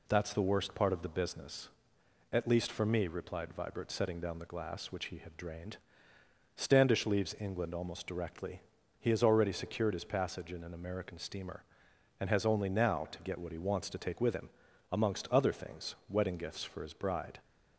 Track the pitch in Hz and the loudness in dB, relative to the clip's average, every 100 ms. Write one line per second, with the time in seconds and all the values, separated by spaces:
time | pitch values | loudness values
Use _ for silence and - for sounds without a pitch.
0 | _ 107 104 - 95 98 - - 98 90 | _ 2 2 0 2 2 0 2 2 2
1 | 85 82 87 - - - - _ _ _ | -2 -2 -2 -4 -12 -14 -14 _ _ _
2 | _ _ _ 120 117 117 - - 107 113 | _ _ _ 0 4 4 4 0 2 4
3 | 90 85 - 87 82 - 85 - 87 - | 2 -2 -6 -6 -6 -6 -6 -6 -8 -2
4 | 92 85 85 82 82 87 80 87 - 90 | -2 -2 -4 -6 -8 -8 -6 -8 -8 -8
5 | - 85 82 80 85 80 92 - _ _ | -8 -10 -14 -10 -10 -8 -12 -14 _ _
6 | - - _ _ _ - - 135 131 113 | -20 -20 _ _ _ -12 6 8 8 4
7 | 110 101 92 - 104 90 85 85 87 82 | 4 2 0 -4 -4 -2 -4 -4 -6 -8
8 | - 87 85 - 92 90 - _ _ _ | -6 -4 -4 -6 -8 -8 -16 _ _ _
9 | 117 110 117 110 101 90 - - 110 90 | 2 6 8 8 6 0 -6 0 0 0
10 | - 101 92 - 87 90 85 87 90 92 | -2 -2 -2 -4 -8 -8 -8 -8 -6 -6
11 | 90 87 - 98 92 82 _ _ - _ | -8 -12 -10 -8 -8 -10 _ _ -20 _
12 | _ _ 95 101 110 107 98 98 117 80 | _ _ 2 4 4 2 2 4 4 2
13 | 78 - 90 87 85 82 92 101 - - | -4 -8 -8 -6 -6 -4 -2 -2 -2 -6
14 | - 87 120 87 - _ - _ _ 98 | -6 0 0 0 -8 _ -20 _ _ 0
15 | 107 92 - 131 131 - - - - - | 2 0 2 4 4 -2 -10 -10 -12 -12
16 | - 98 98 87 80 - - 82 78 - | 0 2 2 -2 -6 -8 -10 -8 -10 -4
17 | 98 85 - - _ _ _ | -2 -2 -4 -14 _ _ _